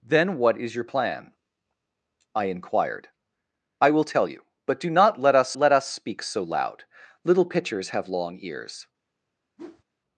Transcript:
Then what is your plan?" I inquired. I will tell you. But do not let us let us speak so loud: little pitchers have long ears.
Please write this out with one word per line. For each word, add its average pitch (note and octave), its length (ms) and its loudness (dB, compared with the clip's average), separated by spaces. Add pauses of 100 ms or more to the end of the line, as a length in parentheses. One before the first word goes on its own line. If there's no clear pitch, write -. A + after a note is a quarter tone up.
Then D#3+ 340 0
what A#2 200 2
is A#2 160 -6
your A#2+ 100 -4
plan?" A#2 500 -4 (1000)
I G#2+ 100 0
inquired. F2+ 640 -4 (720)
I C#3+ 120 6
will D#3 120 4
tell B2+ 240 0
you. - 160 -12 (220)
But C3+ 140 -2
do F3 100 -4
not F#3+ 300 4
let C3+ 160 4
us C3 220 4
let C#3+ 160 4
us C3+ 160 2
speak - 320 -10
so - 220 -6
loud: D2 420 -6 (400)
little F3+ 220 4
pitchers A#2 440 -6
have F#2+ 200 -6
long F2+ 320 -6
ears. D2 460 -12 (1300)